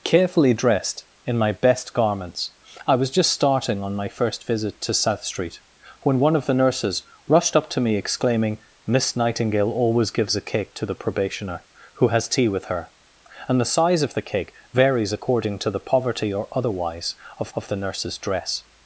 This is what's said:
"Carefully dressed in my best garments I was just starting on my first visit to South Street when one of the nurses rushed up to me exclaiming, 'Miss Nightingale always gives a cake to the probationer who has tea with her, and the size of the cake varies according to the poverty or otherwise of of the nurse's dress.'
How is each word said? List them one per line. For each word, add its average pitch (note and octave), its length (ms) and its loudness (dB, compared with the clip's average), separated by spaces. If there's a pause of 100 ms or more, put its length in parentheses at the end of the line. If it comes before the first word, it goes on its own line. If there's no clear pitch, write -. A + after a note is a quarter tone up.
"Carefully E3 520 4
dressed - 480 0 (240)
in A#2+ 100 0
my G#2+ 140 2
best B2 420 2
garments G2+ 600 -2 (340)
I C#3+ 80 4
was B2+ 160 0
just - 200 2
starting B2+ 520 0
on G2 100 -4
my G2+ 140 -2
first - 400 -4
visit G#2+ 340 -2
to - 140 -2
South - 280 0
Street - 380 -8 (400)
when C3+ 180 2
one D3+ 160 4
of D3 120 0
the C3 80 2
nurses B2+ 480 0 (240)
rushed E3+ 280 2
up D3+ 140 2
to - 120 -2
me A2+ 160 2
exclaiming, A2 600 0 (300)
'Miss B2 280 0
Nightingale A2+ 540 0
always A#2 400 2
gives G#2+ 260 0
a G2+ 60 -2
cake - 320 -4
to - 140 -6
the - 80 -4
probationer G2 720 -4 (300)
who B2+ 120 2
has A2 200 0
tea B2 200 0
with G2 180 -2
her, F2 260 -6 (560)
and B2+ 140 2
the A#2 100 -2
size E3+ 300 2
of C#3+ 140 -4
the G#2+ 80 -2
cake - 300 -4 (200)
varies B2 400 2
according G#2+ 460 -2
to A2 120 -2
the F#2+ 80 -4
poverty A#2 540 0
or G2+ 180 -4
otherwise F2+ 600 -4 (240)
of - 160 -6
of - 160 -8
the G#2 80 -4
nurse's G2 400 -6
dress.' - 480 -6 (200)